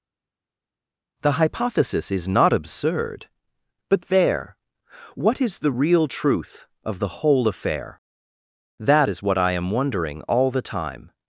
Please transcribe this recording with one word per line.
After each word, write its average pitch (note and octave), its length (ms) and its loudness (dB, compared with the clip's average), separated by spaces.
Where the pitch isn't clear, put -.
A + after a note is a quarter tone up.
"The D3 100 2
hypothesis D#3 800 0
is F#2 160 -2
not B2 260 4
absurd! G2+ 720 -4
But F#3+ 120 2
there! B2+ 540 0
What G#3+ 260 0
is A3+ 180 -2
the C#3+ 120 2
real D#3 380 2
truth - 580 -2
of F#2 160 -6
the G2 240 -4
whole C3+ 240 4
affair? D2 540 -4
That C#3+ 300 2
is G2 160 -6
what G2 160 2
I F2+ 140 2
am F2+ 180 -2
wondering G2 520 -2
all B2+ 280 0
the B2+ 120 -4
time. D#2 480 -8